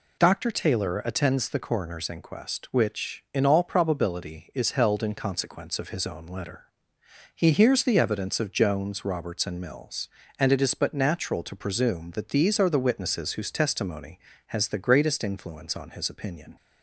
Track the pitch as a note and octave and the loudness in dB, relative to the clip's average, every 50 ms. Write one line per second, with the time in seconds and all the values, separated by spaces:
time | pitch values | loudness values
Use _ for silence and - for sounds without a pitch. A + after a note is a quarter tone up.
0 | _ _ _ _ E3+ F3 F#3+ - - A#3+ - - - D#3+ B2+ G#2+ G2+ F2+ F2 G2+ | _ _ _ _ 4 4 4 4 -2 -4 -4 2 2 2 2 4 2 0 0 -2
1 | - A#2+ A2+ - D3+ C3+ C3+ C3 - - - C3+ - - B2 G#2 F2 D#2+ E2+ E2+ | -2 -4 -2 2 2 2 2 0 -2 -2 -4 -6 -2 -2 -2 -2 -2 -4 -6 -8
2 | - - E2+ E2 - - F2 F2+ - - - - - - - C3 A2 G#2 - - | -8 -8 -10 -10 -10 -12 -12 -10 -8 -10 -10 -10 -10 -2 2 2 2 2 0 -6
3 | - - - - _ _ - C3+ C3+ C#3 D3 E3+ F3 - - F#3 E3 D#3+ D3+ C3+ | -10 -8 -10 -14 _ _ -2 2 4 4 4 4 2 2 2 2 2 2 2 0
4 | A#2 F#2+ F2 F2+ - D#2 D#2+ D#2 - - _ C3+ A#2 - - C#3 A#2+ G#2+ G#2 G2+ | 0 0 0 -4 -8 -8 -12 -12 -16 -8 _ -4 -4 -2 2 2 2 2 2 0
5 | A#2 G#2+ G2+ - - G2+ F2+ - - - - - E2 E2 - - F2 - - F2+ | -2 -4 -4 -4 -4 -4 -4 -4 -8 -8 -12 -14 -10 -8 -8 -8 -8 -8 -6 -6
6 | - G2 E2 D#2 E2 E2 F#2 F#2+ F2+ - - - _ _ _ _ _ _ _ _ | -6 -6 -8 -10 -10 -8 -8 -8 -8 -8 -12 -16 _ _ _ _ _ _ _ _
7 | _ _ - - - - _ - F3 E3 D3+ - G#3+ B3 C4+ B3 - C4 A3+ E3+ | _ _ -20 -20 -20 -20 _ 4 4 4 8 8 6 6 6 4 2 4 4 4
8 | A#2 G2+ G#2+ F#2+ F#2+ F#2 - - A2+ G2+ - - A2+ G#2 G2+ G2 G2 G2+ G2 - | 4 4 0 -2 0 -2 -2 -2 -4 -4 2 4 4 4 4 0 -2 -4 -6 -4
9 | - G2+ F#2 E2+ E2 F2 E2+ - - G2+ F2 F2+ F2+ D#2+ - A#1 - - - - | -4 -4 -4 -4 -4 -8 -6 -4 -4 -4 -4 -4 -6 -8 -10 -12 -14 -12 -10 -10
10 | - _ _ - - - _ - C#3 B2+ C3+ C3 C#3 C3 - _ D3 C3+ - C#3+ | -10 _ _ -20 -20 -20 _ 0 4 4 4 4 2 0 2 _ -2 -2 0 0
11 | C3+ C#3+ E3+ - - - G#2+ E2+ E2+ - - - - G2+ G2 G#2+ B2+ A#2+ F#2+ E2 | 2 2 0 0 -2 -4 -4 -4 -4 -6 -10 -6 -6 -4 0 2 2 0 0 -2
12 | E2 E2+ E2 G#2+ - - - C#3 D#3+ G3+ G#3 - G3 F3+ D#3 C3+ B2+ B2+ A2+ - | -6 -6 -6 -8 -6 0 2 2 4 4 4 2 2 2 2 2 2 2 0 0
13 | F#2 E2+ - - D2+ - - - G#2 - - - D#3 C#3 - - G#2+ F#2 D#2+ D2+ | -4 -4 -4 -4 -4 -4 -4 -6 -6 -6 0 0 0 0 0 -2 -4 -4 -4 -8
14 | C#2+ D2 E2 _ _ - - _ _ _ - G#2+ G#2 - - F#2+ - - B2+ C#3+ | -12 -14 -16 _ _ -20 -20 _ _ _ -4 -4 -4 -2 -4 -4 4 4 6 6
15 | D3+ D#3 C#3 - - G2+ G2 F#2 - E2+ D#2+ D#2 D#2 D#2+ - E2 D2 - - - | 6 2 -2 -2 -2 -4 -4 -4 -6 -10 -10 -10 -10 -8 -8 -8 -8 -10 -10 -8
16 | E2+ - - - - G2+ F2 D#2+ D#2 - - _ _ _ _ _ | -8 -8 -8 -6 -8 -8 -8 -8 -12 -16 -18 _ _ _ _ _